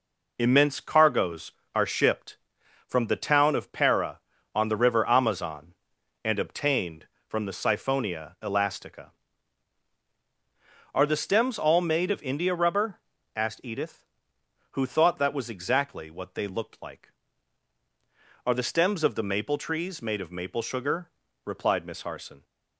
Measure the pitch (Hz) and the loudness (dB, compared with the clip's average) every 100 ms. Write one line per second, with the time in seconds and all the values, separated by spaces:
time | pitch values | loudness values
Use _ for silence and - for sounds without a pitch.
0 | _ _ _ - 120 135 143 - - 156 | _ _ _ 0 4 6 4 0 2 6
1 | 156 120 92 82 - _ _ 110 104 - | 6 6 0 -2 -12 _ _ -2 0 2
2 | 135 - - - _ _ _ _ _ 127 | 2 0 -8 -20 _ _ _ _ _ -2
3 | 113 107 - 147 147 131 - - 139 107 | 0 -2 2 2 4 0 -6 -2 2 2
4 | 85 76 _ _ _ 110 110 107 120 113 | -2 -8 _ _ _ -2 0 2 2 2
5 | - 123 120 92 85 76 80 _ _ _ | 4 2 2 -2 -6 -10 -16 _ _ _
6 | _ _ 110 101 87 - 147 131 87 78 | _ _ -4 -2 -4 -2 -2 0 -2 -10
7 | - _ _ 110 101 92 120 107 - 135 | -20 _ _ -4 -4 -2 -2 -2 -2 -2
8 | 110 82 78 - 104 101 101 - 82 - | -2 -6 -10 -10 -2 0 0 -4 -14 -18
9 | 73 _ _ _ _ _ _ _ _ _ | -20 _ _ _ _ _ _ _ _ _
10 | _ _ _ _ _ _ _ - _ - | _ _ _ _ _ _ _ -20 _ 2
11 | 147 151 - 202 254 226 156 170 170 160 | 2 2 2 2 2 0 2 4 2 -2
12 | 180 - 131 143 180 170 170 185 220 - | -2 -4 -4 -2 -2 2 2 2 -4 -8
13 | _ _ _ 113 110 - 123 113 165 - | _ _ _ -4 -4 -4 -10 -6 -8 -10
14 | _ _ _ _ _ _ _ - 131 - | _ _ _ _ _ _ _ -4 0 4
15 | 170 165 143 143 123 95 95 127 139 90 | 4 4 -2 -2 -6 -8 0 0 0 -8
16 | 80 82 90 - 101 92 - - 73 69 | -12 -10 -8 -6 -4 -4 -6 -12 -14 -14
17 | _ _ _ _ _ _ _ _ _ _ | _ _ _ _ _ _ _ _ _ _
18 | _ _ _ _ - 123 123 165 180 190 | _ _ _ _ -2 -2 0 2 2 2
19 | 147 110 101 101 107 147 - 160 180 180 | 0 0 -2 -2 -2 -6 -4 -6 -6 -8
20 | 113 104 85 90 90 120 110 127 131 170 | -6 -6 -6 -8 -6 -6 -4 -4 -2 -4
21 | 175 _ _ _ - 98 110 95 87 82 | -8 _ _ _ -10 -2 0 0 -2 -8
22 | 87 80 - 71 _ _ _ | -8 -8 -12 -18 _ _ _